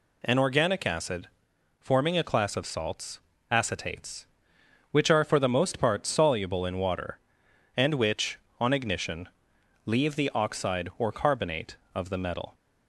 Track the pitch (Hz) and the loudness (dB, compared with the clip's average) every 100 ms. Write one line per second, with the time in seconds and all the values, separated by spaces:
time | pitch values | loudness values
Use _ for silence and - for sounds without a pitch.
0 | _ _ - 127 135 135 170 190 - 82 | _ _ 0 2 4 2 2 0 -2 -4
1 | - 90 - _ _ _ _ _ - 131 | -4 -8 -8 _ _ _ _ _ 2 2
2 | 151 175 151 120 101 - 87 - 82 - | 4 0 0 0 0 -2 -6 -6 -6 -8
3 | - - _ _ _ 117 - 90 87 - | -12 -16 _ _ _ 0 0 -6 -8 -10
4 | - - - _ _ _ _ _ _ 147 | -14 -16 -18 _ _ _ _ _ _ 0
5 | 151 156 151 151 131 123 185 - 127 101 | 4 4 4 2 4 2 0 2 2 2
6 | - - 156 117 92 95 90 92 95 87 | -2 4 4 4 0 -2 -2 0 -2 -2
7 | - - _ _ _ _ _ - 135 147 | -6 -12 _ _ _ _ _ 0 0 2
8 | 107 110 - - _ _ 120 139 117 87 | 2 2 -4 -6 _ _ 0 0 0 -4
9 | - 82 90 _ _ _ _ _ - 117 | -4 -8 -10 _ _ _ _ _ -2 0
10 | 151 143 139 117 107 - 104 92 87 - | 0 0 -2 0 -2 -2 -4 -2 -4 -4
11 | 110 - 151 131 92 80 - - _ 98 | -4 0 0 0 -2 -6 -10 -16 _ -6
12 | 90 95 90 - - _ _ _ | -4 -4 -4 -6 -10 _ _ _